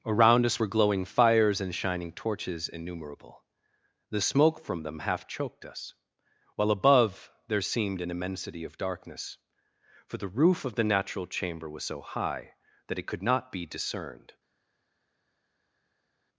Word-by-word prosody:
Around 115 +2 +6
us 120 - 0
were 110 -2 +1
glowing 105 -2 +3
fires 110 0 +5
and 95 -3 -4
shining 90 -4 -3
torches 90 -6 -4
innumerable; 85 -3 -11 0.7
the 105 - -2
smoke 155 +9 +5
from 85 - -5
them 80 0 -8
half 75 - -3
choked - - -7
us, - - -10 0.6
while 105 +1 +2
above 115 -2 +5 0.2
there 105 -2 +1
seemed 100 -2 -1
an 90 0 -4
immensity 90 -1 -6
of - - -11
darkness, 95 -1 -6 0.7
for - - -7
the 100 - -6
roof 155 - +3
of 125 -5 -5
the 115 - +2
natural 100 -2 0
chamber 85 -3 -5
was 75 0 -8
so - - -5
high - - -5 0.4
that - - -4
it - - -6
could 90 - -6
not 130 +3 +1
be 90 -3 -6
discerned. 60 -5 -7
100 Hz, 145 wpm, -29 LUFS, 90-115 Hz, 0.7 s, Around